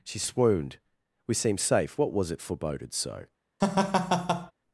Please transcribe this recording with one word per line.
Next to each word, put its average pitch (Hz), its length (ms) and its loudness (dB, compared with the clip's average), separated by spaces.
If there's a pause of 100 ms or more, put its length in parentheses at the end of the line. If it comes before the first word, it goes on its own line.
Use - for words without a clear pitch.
She - 160 -10
swooned. 101 600 2 (480)
We 117 60 0
seemed 104 260 0
safe: 95 400 2
what 147 120 2
was 90 200 0
it 80 80 -6
foreboded 69 540 -6
so? 50 340 -8 (1500)